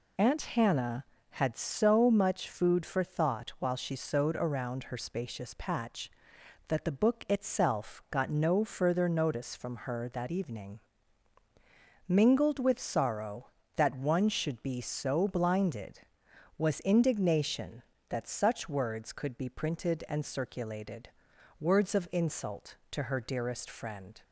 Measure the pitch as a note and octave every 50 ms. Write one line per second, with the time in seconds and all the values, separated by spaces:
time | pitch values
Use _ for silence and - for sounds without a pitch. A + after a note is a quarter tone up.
0 | _ _ _ - G3+ B3 D4 D4+ - - - A#3+ A3+ G#3 E3 C3 B2 A#2+ A#2 C3
1 | - _ _ _ _ _ - - C#3 B2+ - - - - - - G#3+ G#3 G#3+ A3
2 | A#3+ B3 A#3 G#3 F#3+ F#3 F#3+ - - - - - F3+ F3 F3 F3+ D#3+ - - F#3
3 | F3 - - - D#3+ C#3 A#2 G#2+ A#2 - - - C#3 B2+ B2+ B2+ - - C3+ B2+
4 | - - - C#3+ C#3+ D#3 E3 - E3+ D#3 D3 C3+ B2+ B2 B2+ C3+ - - B2+ A#2
5 | - - - A#2 B2 A#2+ - - B2+ - - - - - F3 B2+ A#2 A#2 - -
6 | - - _ _ _ - - - - - - _ _ - D3+ D#3 _ E3 C#3+ -
7 | G#3 A#3 A#3+ _ - - G3+ - - - - - F#3 C#3 A2+ G#2 - - - -
8 | - _ - C#3 C3 - D3+ D3+ D#3 D#3+ F3+ G3+ A3 - - - F#3 F3 F3 F3+
9 | F3 F3 E3+ D#3+ D#3+ D#3+ C#3 A#2+ B2 - - - - B2 A#2+ A2 - C3+ A#2+ A#2
10 | A#2+ B2 - A#2+ B2 B2+ E3 F#3 F#3 C#3 A2+ G#2+ G2 G2 G2+ G#2+ _ _ _ _
11 | _ _ _ _ _ _ _ _ _ _ _ _ _ _ _ - - _ _ _
12 | _ - F3 G3 A3 A#3+ C4+ C4 D4 D4+ C#4+ - B3 C4 B3 - - - - E3+
13 | C#3 B2 A2 G#2+ A2 G#2 G#2 A#2 - - _ _ _ _ _ - D3+ C#3+ D3 C3
14 | C3+ D3 D#3+ F3+ G#3 G#3+ - - - D#3 B2+ - - C#3 B2+ B2 A#2+ - - -
15 | - C3 C#3 D#3+ F#3+ G3+ - F3 E3+ F3 F#3 G3 G3 F3+ C3 G#2+ F#2 - - -
16 | - _ _ _ _ _ - - - - _ - D#3 D#3 D3 - - F#3+ G3+ A#3
17 | A#3+ C4 A#3+ G#3 F#3+ F3 D#3+ D#3 D3 - - - G#2+ F2 - A2+ - _ _ _
18 | _ _ - A#2 - - - - - G#3+ A#3+ - - - C#3+ C#3+ B2+ A2+ A2 A2+
19 | A2 - - - - C#3+ A#2+ - B2+ B2+ _ - - D#3 E3+ - - F3 E3 D#3
20 | - - D3 D3+ C#3+ - - C#3 B2+ _ - C3 A#2 A2 G#2+ G#2+ G#2+ A2 G#2+ A2+
21 | A2+ - _ _ _ _ _ _ - - _ _ D3+ E3 F#3+ G3+ G3+ - - G3+
22 | F3 E3+ - F3+ E3+ D#3 - - - G#2+ G2+ - _ - - _ _ _ - -
23 | C3 A2 C3 C3 A2+ - C3+ B2 A#2+ B2 A#2+ - - - - - - A2+ G#2+ G2
24 | F#2+ F#2 A2 - _ _